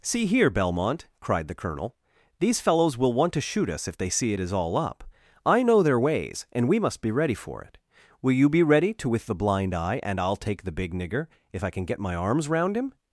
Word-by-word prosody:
"See 235 -3 0
here, 225 +4 +5
Belmont," 90 -3 -1
cried - - -2
the - - -8
Colonel. - - -7 0.4
"These 220 +6 +2
fellows 165 -5 +3
will 130 -1 +2
want 155 +8 +2
to 150 - -1
shoot - - -1
us - - -5
if - - -9
they 95 - -3
see 110 +3 +1
it 100 - -2
is 90 +1 -4
all 90 -4 -1
up. - - -3 0.4
I 225 +4 +6
know 230 -5 +6
their 140 -7 +4
ways, 150 +5 -1
and 120 0 +1
we 205 - +4
must - - -2
be 110 - -2
ready 145 0 +1
for 80 -2 -12
it. - - -27 0.4
Will 130 - +2
you 135 +3 +6
be 165 +3 +5
ready 155 +6 +5
to 155 - -5
with 115 -2 -2
the - - -3
blind 95 -3 0
eye? 85 +4 -2
and 100 -2 -3
I'll 95 +3 0
take 105 -4 -6
the 95 - -7
big 90 +2 -6
nigger, 100 - -4 0.2
if 105 - -6
I 95 - -2
can 95 +1 -6
get 90 - -5
my 95 -3 -4
arms 115 - 0
round 170 +7 0
him. 260 +2 -3
120 Hz, 245 wpm, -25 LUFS, -, 0.4 s, I